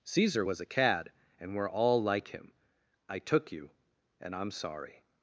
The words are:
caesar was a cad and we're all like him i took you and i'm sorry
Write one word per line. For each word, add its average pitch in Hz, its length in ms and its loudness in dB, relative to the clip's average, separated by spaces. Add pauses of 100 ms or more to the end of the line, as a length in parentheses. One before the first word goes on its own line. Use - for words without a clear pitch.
caesar 160 420 2
was 92 180 -2
a 87 60 -8
cad 107 440 2 (300)
and 95 140 -8
we're 101 140 -2
all 117 340 4
like 104 260 0
him - 240 -16 (560)
i 98 100 -6
took 156 340 0
you 73 180 -12 (500)
and 90 140 -10
i'm 101 160 -6
sorry 76 520 -10 (200)